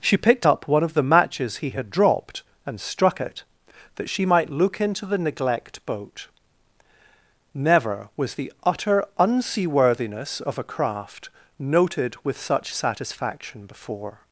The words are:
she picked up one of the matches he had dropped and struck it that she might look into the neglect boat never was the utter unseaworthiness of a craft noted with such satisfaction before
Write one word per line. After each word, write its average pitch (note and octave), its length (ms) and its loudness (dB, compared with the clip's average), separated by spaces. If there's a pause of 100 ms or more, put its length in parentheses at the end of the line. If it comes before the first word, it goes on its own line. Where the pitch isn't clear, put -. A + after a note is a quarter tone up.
she - 160 2
picked A#3 300 4
up D3 220 4
one D3+ 140 4
of D#3+ 120 -2
the D3 100 2
matches D3 540 2
he C#3 140 -4
had G2+ 200 -8
dropped - 500 0 (240)
and A2+ 140 -8
struck - 400 0
it - 240 -8 (520)
that - 120 -6
she - 160 -4
might F3 280 2
look F3 280 0
into G#3 260 -2
the F#3+ 120 -2
neglect C3+ 680 -2
boat G#2 420 -8 (1300)
never A#2 640 2
was C3 200 -2
the C3+ 160 -6 (120)
utter G3+ 400 2 (140)
unseaworthiness C#3 1200 2
of C#3 160 -4
a C3 60 -6
craft G#2 680 -6 (280)
noted D3 680 0
with C#3 160 -4
such - 320 -2
satisfaction - 960 -6
before G#2 540 -12 (120)